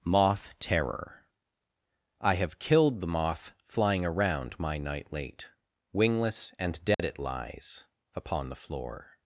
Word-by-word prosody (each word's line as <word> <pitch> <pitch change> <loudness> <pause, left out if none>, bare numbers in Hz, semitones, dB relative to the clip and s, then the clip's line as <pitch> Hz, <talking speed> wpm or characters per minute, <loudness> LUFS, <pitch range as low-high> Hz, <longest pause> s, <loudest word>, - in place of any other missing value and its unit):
Moth 100 +2 +4
Terror - - -1 0.9
I 100 - +4
HAVE 90 -2 -2
killed 150 -4 +5
the 90 - -3
moth 80 -1 -2
flying 100 -4 +2
around 85 -7 0
my 75 -1 -3
night 70 0 -6
late; 70 -4 -8 0.4
wingless 115 +2 +3
and 90 -3 -3
dead - - +3
it - - -5
lies 65 -3 -5 0.3
upon 65 - -4
the 65 - -9
floor. 60 -2 -9
85 Hz, 130 wpm, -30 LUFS, 70-100 Hz, 0.9 s, killed